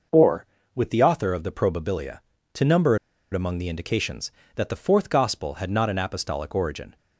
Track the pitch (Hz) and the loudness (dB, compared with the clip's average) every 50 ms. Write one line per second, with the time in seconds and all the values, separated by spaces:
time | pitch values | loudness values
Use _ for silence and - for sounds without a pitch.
0 | _ _ - 160 131 87 76 87 - _ _ _ _ _ _ 127 120 - - 113 | _ _ 6 6 6 6 4 -2 -10 _ _ _ _ _ _ -4 -4 0 4 4
1 | 127 165 170 - 110 95 90 87 82 92 - - 110 98 85 85 78 101 95 80 | 4 4 4 2 -2 -2 -2 -2 -4 -8 -4 0 0 0 0 -2 -4 -4 -4 -4
2 | 71 65 - - _ _ _ _ _ _ _ - 139 143 165 175 170 143 113 104 | -6 -8 -12 -14 _ _ _ _ _ _ _ 0 2 4 4 4 4 2 2 2
3 | _ _ _ _ _ _ 98 90 90 90 90 87 90 87 82 85 82 - 113 107 | _ _ _ _ _ _ -6 -4 -2 -2 -4 -4 -4 -6 -6 -8 -4 -4 -2 -2
4 | - - 69 55 - - _ _ _ _ _ - 107 - 113 - - - 196 208 | -2 -4 -8 -10 -12 -14 _ _ _ _ _ -6 -6 -6 -6 -6 0 2 2 2
5 | 190 - - 139 127 110 - _ - 73 71 - 98 92 101 107 113 107 98 95 | 2 0 0 0 0 0 -4 _ -8 -8 -6 -6 -6 -2 0 0 0 0 -2 -4
6 | 92 92 - - - - 78 71 73 - - 98 90 78 73 - 67 - - _ | -4 -4 -6 -8 -6 -6 -6 -6 -6 -4 -2 -2 -2 -2 -4 -8 -14 -16 -18 _
7 | _ _ _ | _ _ _